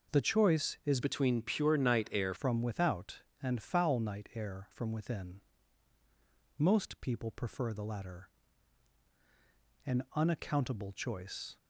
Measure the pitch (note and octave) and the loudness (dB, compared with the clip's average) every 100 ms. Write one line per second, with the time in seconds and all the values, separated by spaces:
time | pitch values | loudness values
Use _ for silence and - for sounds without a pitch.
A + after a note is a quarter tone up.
0 | _ C#3+ - G#3+ G#3 D#3+ - - - C3+ | _ 0 2 4 6 4 0 -4 0 0
1 | C#3+ - C3 A#2+ A#2 - D3+ D3+ B2+ A#2 | 0 2 2 2 -2 0 2 4 4 4
2 | G#2 G#2+ F#2+ F#2 C3 A#2 A#2+ A2+ F3 F#2 | 2 0 0 0 0 2 0 2 2 0
3 | - - _ _ C3 B2 - F3 F3 B2+ | -6 -18 _ _ -4 -4 -2 0 2 2
4 | A2 G2+ - A2+ G#2 F#2+ G2 - A2+ A2 | 0 -4 -8 -6 -6 -6 -12 -6 -4 -4
5 | - G#2+ F2+ F#2+ _ _ _ _ _ _ | -4 -6 -6 -12 _ _ _ _ _ _
6 | _ _ _ _ _ - D#3+ G#3+ - - | _ _ _ _ _ 0 4 4 0 -8
7 | - A#2 A2+ - A#2 - A#2 G#2 G#2 G#2 | -4 -4 -6 -6 -8 -4 -4 -4 -6 -6
8 | F#2+ F2+ - _ _ _ _ _ _ _ | -8 -12 -16 _ _ _ _ _ _ _
9 | _ _ _ _ _ _ _ _ - B2+ | _ _ _ _ _ _ _ _ -2 -2
10 | - D3+ E3 D#3+ - D3 B2+ A2 G2+ - | 0 0 2 0 0 0 0 -4 -6 -6
11 | - F#2+ F#2+ - - - | -6 -6 -8 -10 -12 -16